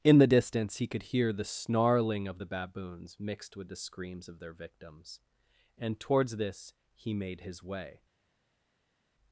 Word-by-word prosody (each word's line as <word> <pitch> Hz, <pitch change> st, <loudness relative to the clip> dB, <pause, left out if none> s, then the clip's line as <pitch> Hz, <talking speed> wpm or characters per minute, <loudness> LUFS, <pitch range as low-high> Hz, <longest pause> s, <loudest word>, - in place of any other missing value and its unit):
In 150 Hz, -1 st, +11 dB
the 135 Hz, -1 st, +11 dB
distance 120 Hz, -4 st, +3 dB
he 120 Hz, -, -3 dB
could 110 Hz, -4 st, -6 dB
hear 120 Hz, 0 st, +1 dB
the 105 Hz, 0 st, -5 dB
snarling 115 Hz, -2 st, +2 dB
of 95 Hz, 0 st, -11 dB
the 100 Hz, -, -9 dB
baboons 90 Hz, -1 st, -9 dB
mixed 105 Hz, 0 st, -8 dB
with 95 Hz, -2 st, -11 dB
the 95 Hz, -, -12 dB
screams 90 Hz, +1 st, -9 dB
of 85 Hz, -1 st, -17 dB
their 85 Hz, -2 st, -12 dB
victims, 85 Hz, 0 st, -16 dB, 0.6 s
and 110 Hz, -2 st, -5 dB
towards 135 Hz, -5 st, +2 dB
this 100 Hz, -3 st, -6 dB, 0.2 s
he 110 Hz, -, -7 dB
made 95 Hz, -3 st, -6 dB
his 90 Hz, 0 st, -11 dB
way. 95 Hz, 0 st, -10 dB
100 Hz, 160 wpm, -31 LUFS, 90-115 Hz, 0.6 s, In